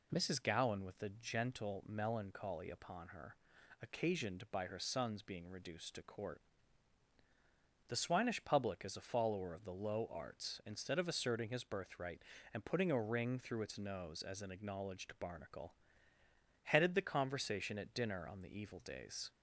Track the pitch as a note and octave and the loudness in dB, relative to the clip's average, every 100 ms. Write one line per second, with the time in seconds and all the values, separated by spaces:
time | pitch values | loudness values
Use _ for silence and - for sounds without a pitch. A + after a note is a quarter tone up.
0 | _ D3+ - D3+ - G#2+ C3 G2 F#2+ - | _ 0 2 2 4 6 6 4 -2 -4
1 | G#2 G#2 - A2+ B2 - G#2 G2 - G#2+ | -6 -4 0 2 2 0 -2 -2 -4 0
2 | G#2+ A#2 G2 - G2+ E2 F2+ - - F2+ | 2 2 -2 -4 -4 -2 -4 -8 -8 -10
3 | F2 F#2 F2+ - - - - - - - | -10 -10 -12 -14 -20 -20 -20 -14 -10 0
4 | D#3+ F3+ A2+ F2+ G#2+ G2 F2+ F2+ - C3 | 2 2 0 -4 -2 -2 -2 -2 0 2
5 | A#2+ G#2 - F#2 E2+ F#2 F#2 D#2+ - - | 0 -2 -6 -8 -6 -8 -8 -10 -10 -10
6 | - - G2 D2 _ _ _ - _ _ | -10 -6 -6 -6 _ _ _ -20 _ _
7 | _ _ _ _ _ _ _ _ - A#2+ | _ _ _ _ _ _ _ _ -4 -2
8 | - F3 A#3+ G3+ - D3 A#2 F2 G2 - | 4 6 6 0 4 4 4 -2 -6 -8
9 | - A#2+ A2+ G2+ F#2 D#2+ G#2+ F#2 G#2 A2 | 0 4 4 2 -2 -4 -6 -2 0 0
10 | - F2 A#1+ - - - - G#2 - D3 | 0 -4 -6 -8 -8 -8 -8 -6 2 2
11 | F3 - B2+ A2+ A2 B2 - G#2 F2+ - | 2 2 2 2 0 -2 -2 -4 -4 -4
12 | F2 D#2+ - - - A2+ - E3+ F#3 C3 | -4 -4 -12 -16 -6 -6 0 4 6 4
13 | G#2+ A#2 A#2+ B2+ - A2+ G#2 - G2+ F#2+ | 4 2 2 0 0 0 0 -2 -4 -2
14 | E2+ E2 - G2 G2 F#2 G#2 G2 G2 F#2 | -4 -6 -6 -6 -6 -6 -4 -2 -2 -4
15 | - - F2 E2+ C#2+ - D#2 _ _ - | -10 -6 -6 -6 -10 -8 -10 _ _ -20
16 | - _ - _ _ _ - D3+ F3+ F3+ | -20 _ -20 _ _ _ 6 8 8 4
17 | F#3+ D3 C3+ C3+ - G#2 - G#2 F#2 - | 2 2 2 0 0 0 0 -4 -2 0
18 | A#2 F#2 D#2+ F#2+ F2 G2+ G#2 F2+ - C2 | 0 0 -4 -8 -8 -8 -8 -8 -8 -8
19 | G#1+ - - _ | -8 -8 -8 _